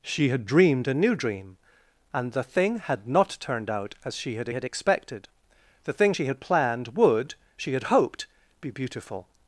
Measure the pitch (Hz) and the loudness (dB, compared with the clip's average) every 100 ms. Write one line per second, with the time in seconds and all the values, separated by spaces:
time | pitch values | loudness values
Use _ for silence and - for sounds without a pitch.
0 | - - 139 131 104 151 185 131 123 135 | -8 0 0 0 2 6 6 4 0 2
1 | 220 214 120 98 95 92 _ _ _ _ | 0 0 -4 -6 -12 -20 _ _ _ _
2 | _ 139 123 127 120 185 196 233 - 123 | _ -4 -2 -4 -2 0 0 -2 -4 -4
3 | 107 160 190 - - 120 107 104 101 - | 2 2 2 -2 -6 -4 -2 -6 -6 -10
4 | 127 - - 110 120 123 127 - - 185 | -10 -8 -8 -6 -6 -6 -8 -2 0 0
5 | - 110 - _ _ _ _ _ - - | -2 -16 -16 _ _ _ _ _ -10 2
6 | 202 180 139 135 - 175 123 120 117 151 | 2 2 -2 -4 0 2 2 -2 -6 4
7 | 214 110 127 - _ - - 131 - - | 4 4 -2 -12 _ -12 -6 -4 2 2
8 | 139 - - _ _ _ 135 101 127 110 | 2 -4 -16 _ _ _ -12 -8 -8 -8
9 | - 98 90 _ | -10 -12 -12 _